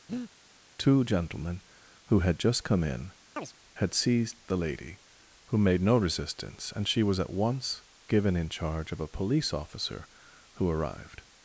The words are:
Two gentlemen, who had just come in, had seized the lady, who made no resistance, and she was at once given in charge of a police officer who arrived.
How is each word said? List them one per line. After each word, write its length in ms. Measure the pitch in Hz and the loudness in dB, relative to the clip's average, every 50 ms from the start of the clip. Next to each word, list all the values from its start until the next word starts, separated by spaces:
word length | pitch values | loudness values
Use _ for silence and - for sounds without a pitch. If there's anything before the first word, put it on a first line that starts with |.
| _ - 220 247 240 202 - - - - - - - - - | _ -8 -8 -8 -8 -10 -16 -20 -20 -20 -20 -20 -20 -20 -12
Two 260 | - - 139 139 139 123 | 0 4 4 4 4 4
gentlemen, 600 | 107 107 87 85 78 - 76 78 85 87 92 - - - - - - - - - | 2 0 0 0 -2 -6 -6 -6 -6 -6 -8 -10 -18 -20 -20 -20 -20 -20 -20 0
who 120 | - 113 98 | 4 4 4
had 200 | 87 95 82 - | 6 4 2 2
just 240 | - 113 120 - - | 2 0 0 0 0
come 200 | - 113 90 82 | 2 2 2 2
in, 280 | 76 64 60 69 95 - - - - - - - - - - - - - | 0 -2 -6 -8 -12 -14 -18 -20 -12 -10 -10 -10 -10 -14 -20 -20 -20 -4
had 180 | - 104 - | -2 -2 0
seized 440 | - - - 127 120 117 117 113 - - - | 0 0 2 2 2 2 0 -2 -6 -14 -6
the 120 | - 95 | -4 -2
lady, 440 | 90 85 80 67 - - 85 92 - - - - - - - - - - | -2 0 -2 -4 -6 -10 -14 -16 -18 -20 -20 -20 -20 -20 -20 -20 -20 -8
who 100 | - - | -2 2
made 240 | 107 104 95 92 90 | 4 6 6 6 6
no 160 | 92 104 123 | 4 4 4
resistance, 760 | 120 101 85 - - 71 - - - - - - - - - - | 4 4 2 0 -4 -6 -8 -8 -10 -12 -14 -14 -12 -14 -10 -6
and 120 | 107 104 | -4 -2
she 140 | - - 117 | 0 2 2
was 180 | 110 101 95 92 | 2 2 2 0
at 100 | - - | -2 -2
once 540 | - 95 104 113 131 135 123 - - - - - - - - | -2 -2 0 0 -2 -2 -6 -8 -8 -8 -12 -20 -20 -20 -4
given 280 | - 113 107 101 101 90 | 2 2 2 4 4 2
in 140 | 87 82 80 | 0 -2 -4
charge 420 | - - 87 78 80 80 80 - | -6 -4 -4 -4 -4 -4 -6 -6
of 80 | 85 82 | -6 -8
a 80 | 78 | -8
police 460 | - - - 95 101 135 156 147 - - | -8 -4 -4 -2 0 0 0 0 -2 -4
officer 540 | 73 76 - - - - - - - - - - - - - - - - - - | -4 -6 -8 -10 -10 -8 -8 -8 -10 -12 -16 -20 -20 -20 -20 -20 -20 -20 -20 -4
who 160 | - 95 87 | -2 0 0
arrived. 520 | 80 78 78 64 50 50 - - - - - - - - | 0 0 -2 -4 -6 -10 -16 -16 -18 -20 -20 -20 -20 -20